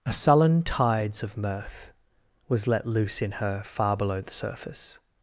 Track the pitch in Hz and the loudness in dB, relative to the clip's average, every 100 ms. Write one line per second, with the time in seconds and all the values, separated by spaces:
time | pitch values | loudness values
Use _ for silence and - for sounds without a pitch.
0 | - - - 147 160 165 165 - 120 110 | 2 4 6 6 6 4 0 2 2 2
1 | 107 - 104 - 101 98 - - - _ | -2 -4 -8 -6 -4 -6 -10 -16 -20 _
2 | _ _ _ _ _ 120 120 110 117 110 | _ _ _ _ _ -2 2 0 0 0
3 | 104 - 104 - 104 98 95 - 104 101 | 0 -2 -4 -4 -4 -4 -6 -2 0 0
4 | 101 95 95 - - - - - - - | 0 -2 -6 -6 -6 -8 -10 -10 -10 -14
5 | _ _ | _ _